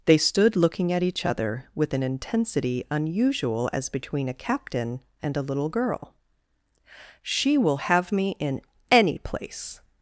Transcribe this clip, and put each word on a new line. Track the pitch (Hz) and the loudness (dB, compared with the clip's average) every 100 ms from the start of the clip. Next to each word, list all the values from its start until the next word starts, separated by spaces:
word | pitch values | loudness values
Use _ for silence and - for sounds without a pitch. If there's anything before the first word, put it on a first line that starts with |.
They | - 160 | 6 6
stood | - - 220 | 6 4 4
looking | 196 165 - 180 | 4 2 2 -2
at | 180 | 0
each | 180 - | 0 0
other | - - 110 117 - | -4 -2 -2 -4 -8
with | - 151 | -4 -2
an | 135 | 0
intensity | 131 135 - 226 226 147 127 123 - | -2 -4 -2 -2 0 -2 -2 -4 -4
unusual | 151 156 180 254 269 127 113 123 | -4 -2 0 0 0 -2 -2 -2
as | - 131 | -4 -4
between | 135 - 143 131 | -8 -4 -4 -4
a | |
Captain | 127 - 240 - 131 117 123 _ _ | -6 -4 -4 -2 -4 -4 -6 _ _
and | 147 143 | -4 -4
a | |
little | 139 139 151 | -2 -2 -2
girl. | 226 247 - - _ _ _ _ _ _ _ _ - - _ | -2 -4 -4 -10 _ _ _ _ _ _ _ _ -20 -20 _
"She | - - 269 294 | -6 -2 2 4
will | 180 139 | 4 2
have | - 180 180 | 2 2 2
me | 196 196 - | 0 0 -2
in | 147 135 _ _ _ | -4 -4 _ _ _
any | 247 190 - | 4 4 0
place." | - - - - - - _ _ | -6 -8 -8 -12 -14 -16 _ _